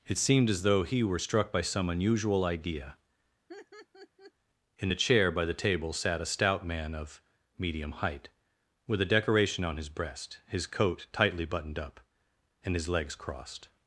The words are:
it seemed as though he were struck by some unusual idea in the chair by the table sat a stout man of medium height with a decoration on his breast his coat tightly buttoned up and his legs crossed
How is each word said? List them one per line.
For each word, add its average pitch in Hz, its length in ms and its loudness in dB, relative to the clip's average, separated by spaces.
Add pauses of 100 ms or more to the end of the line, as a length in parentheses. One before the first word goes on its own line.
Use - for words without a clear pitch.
it - 100 0
seemed 135 320 6
as 92 140 0
though 98 200 6
he 123 200 0
were 92 160 2
struck 107 340 2
by 87 120 2
some 92 260 -2
unusual 98 560 2
idea 80 520 -4 (1800)
in 98 100 -2
the 95 80 0
chair 101 360 4
by 85 140 0
the 82 100 -2
table 82 380 -2
sat 85 280 -2
a 80 60 -4
stout 95 380 0
man 80 300 -4
of 76 260 -10 (360)
medium 78 360 -4
height 76 360 -6 (580)
with 104 140 0
a 95 60 2
decoration 107 580 4
on 80 120 -4
his 78 120 -6
breast - 580 -10
his 87 200 -4
coat 92 460 0
tightly 87 320 2
buttoned 78 340 -6
up 71 220 -10 (640)
and 92 100 -2
his 82 140 -2
legs 80 260 -2
crossed - 540 -12 (180)